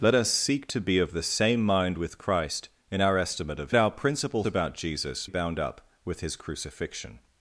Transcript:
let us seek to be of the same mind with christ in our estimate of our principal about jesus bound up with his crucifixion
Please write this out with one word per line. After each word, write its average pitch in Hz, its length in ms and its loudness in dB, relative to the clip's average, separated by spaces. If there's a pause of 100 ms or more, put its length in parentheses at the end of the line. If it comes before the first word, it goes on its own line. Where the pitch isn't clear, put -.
let 113 120 6
us 117 160 4
seek - 380 0
to 120 120 -2
be 92 160 4
of 87 140 4
the 82 100 -2
same 113 420 2
mind 92 360 2
with 85 180 -4
christ 85 520 -2 (200)
in 98 120 -2
our 98 180 4
estimate 78 400 -4
of 73 140 -4
our 110 160 6
principal 139 540 -2
about 87 300 0
jesus 73 520 -6
bound 85 320 -2
up 71 300 -6 (160)
with 87 160 -6
his 80 160 -6
crucifixion - 880 -10 (180)